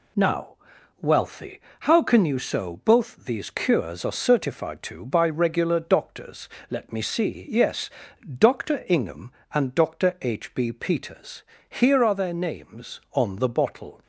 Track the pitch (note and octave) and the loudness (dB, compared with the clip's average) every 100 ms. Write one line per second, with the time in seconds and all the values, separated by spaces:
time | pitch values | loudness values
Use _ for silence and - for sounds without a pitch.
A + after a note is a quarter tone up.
0 | _ - F#3 D2+ - _ _ - _ _ | _ 0 2 0 -8 _ _ -20 _ _
1 | D3 D3 F#2 - - - - _ - E4 | 2 2 2 -8 -14 -16 -20 _ 4 4
2 | - A#3 E3 C3 - B2 F#2 F2 - A3 | 6 4 4 -2 -2 -4 -4 -2 4 4
3 | - - - A2 - - - G#3 E2+ F2+ | 2 -12 -6 -6 -6 -4 0 0 0 -4
4 | A2 - - A#3+ C#3+ - E2+ D2+ - E2 | -4 -2 2 2 2 -6 -10 -10 -12 -12
5 | A#2 E3+ E3 D3+ E3+ E3 E3 E3+ D3 F3 | -2 0 0 0 0 0 0 -2 2 0
6 | - - - - - - - A#2+ - A2+ | 0 -16 -14 -16 -16 -18 -8 -8 -6 -6
7 | G#2 - G3+ F#2 - A#3 F3+ - - - | -4 -2 -2 -4 -4 0 2 0 -10 -14
8 | - - F3+ B2+ A3 C4+ - D4 - E3+ | -20 -20 -14 6 6 6 -4 -6 2 0
9 | F#2+ C#2+ G2 _ _ D3+ C3 C3 D#3+ _ | 0 -8 -16 _ _ -2 0 2 0 _
10 | F#3 F3+ B2+ A2 - - A#2+ A#2+ - D#3+ | -2 0 -4 -4 -6 -4 -4 -4 -2 -2
11 | - - - - _ - _ - B3+ C#4 | -4 -16 -16 -18 _ -20 _ 0 2 4
12 | A#3 F#3+ F#3 E3+ F3 F#2 - A2+ A#2 - | 2 0 -2 -2 -4 -6 -12 -18 -16 -18
13 | _ - A2 G2 A#2+ A#2+ C#3 - D#2 - | _ -2 -2 0 -2 0 -2 -4 -16 -16